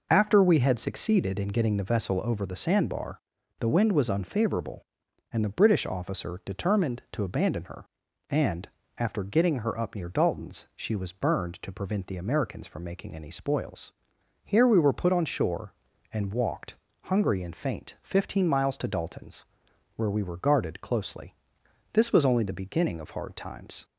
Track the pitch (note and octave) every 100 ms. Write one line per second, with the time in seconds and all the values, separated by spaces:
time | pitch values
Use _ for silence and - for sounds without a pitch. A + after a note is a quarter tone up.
0 | _ E3+ G#3+ G#3 F#3 D#3+ C3+ A#2+ - -
1 | - G#3+ G2 F#2+ G2 A2+ A2 G2+ F#2+ A#2
2 | - F#2 A#2 G#2+ G2 F#2 - G3+ A#2 D#2
3 | - - _ _ _ _ A#2 D#3 A3 E3+
4 | C3 G2+ F#2 G3+ A3 G2+ D2 A#1 _ _
5 | _ _ _ A#2 G#2+ G2+ G#3+ - - F#2
6 | F2+ F#2+ E2+ F2 - G2 F3 G#3 D3+ A#2+
7 | _ - F#2+ A2+ F#3+ G2+ E2+ - - _
8 | _ _ _ D3 B2+ E2+ - _ _ -
9 | A#2 - G2 D#3 E3+ C3+ G#2+ A2+ A2+ G#2
10 | F2 D3 E3 E2 E2 - - - - G#2+
11 | F2+ - C#3+ D3 F2 F2 - - F#2+ G#2
12 | F2+ F#2 F#2 D3 B2 - - - F2 F2
13 | F2+ E2 D2+ - - C#3+ D#2 - - _
14 | _ _ _ _ _ G#3+ B3 G3+ D3 A#2+
15 | F3+ F3+ D#3+ - G#2 E2+ G#2 _ _ _
16 | _ A2 G2 A2 G#2+ - - - _ _
17 | - G3 E3 G2 F2 - C#3 F#2+ - -
18 | - G3 - G3+ F3+ C#3 C3+ - G#2+ F#2+
19 | E2 - - - - _ _ _ _ -
20 | A2 G#2 F2+ F2 C#3 C#3+ E2+ - - A#2
21 | - - - _ _ _ _ _ _ -
22 | A#3 F#3 C3+ A#2+ G2+ F2+ G2 D#3 E3 E2+
23 | D#2 - D#2+ - - A#1+ - - -